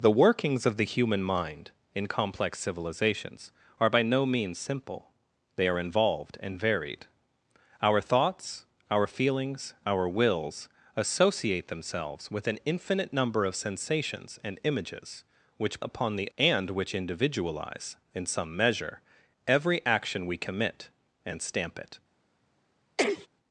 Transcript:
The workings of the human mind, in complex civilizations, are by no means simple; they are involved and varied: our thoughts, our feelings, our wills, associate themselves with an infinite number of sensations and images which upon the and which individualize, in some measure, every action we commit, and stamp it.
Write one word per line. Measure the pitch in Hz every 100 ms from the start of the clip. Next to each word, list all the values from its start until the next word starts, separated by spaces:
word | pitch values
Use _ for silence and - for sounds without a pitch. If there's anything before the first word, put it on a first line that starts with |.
The | 113 107
workings | 190 233 156 127
of | 127 107
the | 107
human | - 117 101
mind, | 95 92 80 78 - _ _
in | 101 101
complex | - 101 - 95 -
civilizations, | - 87 82 80 110 101 - - - _ _ _
are | 110
by | 120
no | 113 127
means | 135 123 98 85
simple; | - 139 - 90 - _ _ _ _ -
they | 92
are | 87
involved | 87 107 110 78 73 -
and | 98 92
varied: | 110 101 73 - - _ _ _ _ _ _ _
our | 107 104
thoughts, | - 123 165 185 - - _ _ _
our | 107
feelings, | 202 - 135 135 135 135 - -
our | 104 98 90
wills, | 95 120 87 73 - - _ _
associate | - 107 - 190 - 117 90 -
themselves | 82 - 90 76 71 -
with | 104 113
an | 110
infinite | 143 175 - 190 185
number | 139 123 110
of | 98
sensations | - 107 95 - 156 - 95 - -
and | 107 92
images | 151 131 - - - - _ _ _ _
which | 104 -
upon | 117 - 117 101
the | 98 -
and | 151 120 92
which | 95 92
individualize, | 98 90 85 95 127 85 76 - - - - _
in | 95
some | 90 - 82 85
measure, | 120 107 78 - _ _ _ _ -
every | 139 160 175
action | 120 110 - 101
we | 90 87
commit, | - 95 113 - - _ _ _ -
and | 82
stamp | - 107 85 -
it. | - - _ _ _ _ _ _ _ _ _ - 415 359 - _ _